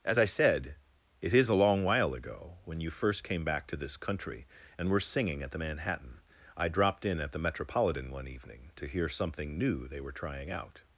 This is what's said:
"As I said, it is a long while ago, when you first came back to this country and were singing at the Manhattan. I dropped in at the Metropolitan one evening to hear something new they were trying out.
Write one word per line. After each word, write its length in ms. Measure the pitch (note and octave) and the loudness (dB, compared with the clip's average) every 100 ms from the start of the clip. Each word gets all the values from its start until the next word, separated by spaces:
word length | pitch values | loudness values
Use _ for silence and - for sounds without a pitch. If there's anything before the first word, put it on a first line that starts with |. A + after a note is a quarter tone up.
"As 160 | - A2+ | 2 4
I 100 | G#2+ | 4
said, 500 | - D3 D2 C2 - _ _ _ _ | 6 6 4 -2 -14 _ _ _ _
it 140 | - | 4
is 140 | B2 A#2+ | 6 6
a 100 | G2 | 6
long 240 | G2+ G2 | 8 6
while 320 | F#2+ A#2+ E2 | 4 4 2
ago, 440 | C2 A#1+ - D2+ F2 | -2 -8 -12 -14 -14
when 160 | - D#2+ | -8 -4
you 100 | E2 | -4
first 360 | - G#2+ G#2 | 0 0 0
came 180 | - F2+ | -2 -4
back 240 | D#2+ D2+ - | -2 -4 -4
to 100 | C#2+ | -8
this 200 | C#2+ - | -6 -6
country 500 | - G2+ - A1 - - - - | -4 -4 -6 -10 -14 -20 -20 -6
and 120 | F2+ | 0
were 100 | G2 | 2
singing 420 | - C#3+ G#2 C#2+ | 2 0 -2 -4
at 80 | C#2 | -6
the 80 | D#2 | -6
Manhattan. 640 | D#2+ D2 F2 E2+ C2+ - _ - - - | -6 -4 -4 -6 -10 -18 _ -20 -18 -4
I 120 | E2+ | -2
dropped 360 | F2 G2 - | 4 2 2
in 140 | G#2 E2 | -2 -2
at 140 | D2 | -4
the 60 | - | -2
Metropolitan 760 | E2 - - B2+ G2+ C#2 C2 | -2 -2 -2 2 2 0 -6
one 160 | C2+ C2 | -8 -10
evening 420 | B1+ A#1+ A#1 B1+ - | -12 -16 -20 -20 -12
to 100 | C#2 | -6
hear 220 | F2 D#2+ | -2 -2
something 500 | - F2 D#2+ D2 D2+ | -2 -4 -4 -6 -2
new 300 | C3+ C2+ C2 | -2 -2 -6
they 120 | C#2+ | -10
were 120 | C2+ | -10
trying 380 | - D#2+ C#2 D2 | -8 -8 -8 -8
out. 340 | - - - _ | -10 -10 -18 _